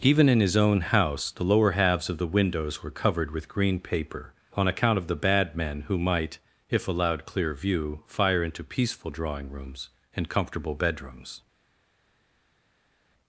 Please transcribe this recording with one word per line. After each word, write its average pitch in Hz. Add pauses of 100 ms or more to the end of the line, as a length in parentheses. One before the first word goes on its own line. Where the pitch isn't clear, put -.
Even 143
in 123
his 98
own 104
house 85
the -
lower 104
halves 90
of 82
the 85
windows 85
were 71
covered 82
with 78
green 98
paper - (220)
on 98
account 107
of 87
the 85
Bad 95
Men 73
who 95
might, 85 (320)
if -
allowed 85
clear 82
view, 76
fire 95
into 80
peaceful -
drawing 73
rooms 67 (260)
and 85
comfortable 80
bedrooms. 67 (1900)